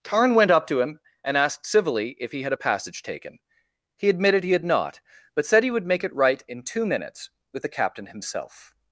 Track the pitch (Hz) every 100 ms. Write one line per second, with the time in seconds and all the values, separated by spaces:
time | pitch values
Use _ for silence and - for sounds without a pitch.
0 | - 214 254 226 202 165 - 135 131 156
1 | _ _ 139 139 147 - - 214 170 113
2 | 113 - 120 139 135 135 131 101 - -
3 | - 87 - - _ _ _ _ _ _
4 | 202 180 196 196 180 180 170 139 73 -
5 | _ - _ - 147 220 254 233 180 180
6 | 185 135 131 135 - 123 - 226 220 120
7 | 76 - - _ _ 135 147 - 98 -
8 | 98 107 - 87 - - - _ _